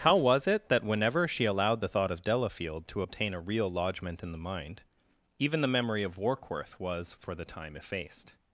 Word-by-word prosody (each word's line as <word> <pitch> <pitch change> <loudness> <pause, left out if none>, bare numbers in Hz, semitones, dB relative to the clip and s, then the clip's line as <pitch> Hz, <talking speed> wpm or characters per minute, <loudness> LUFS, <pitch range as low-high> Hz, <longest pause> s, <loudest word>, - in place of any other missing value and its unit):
How - - +9
was 135 -5 +5
it 210 -2 +2
that 120 -3 +5
whenever 110 +11 +3
she 125 - 0
allowed 105 +1 +3
the 95 - -2
thought 95 -1 +1
of 85 0 -6
Delafield 90 -8 -1
to 100 - -4
obtain 100 +2 -2
a 90 - -6
real 100 +3 0
lodgment 90 -1 -3
in 85 - -7
the 80 - -9
mind, 90 +1 -8 0.6
even 145 +3 +2
the 140 - +3
memory 120 -4 +2
of 95 -2 -4
Warkworth 130 +7 -3
was 85 -1 -4
for - - -10
the - - -8
time 80 -2 -12
effaced? - - -8
100 Hz, 205 wpm, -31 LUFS, 90-120 Hz, 0.6 s, How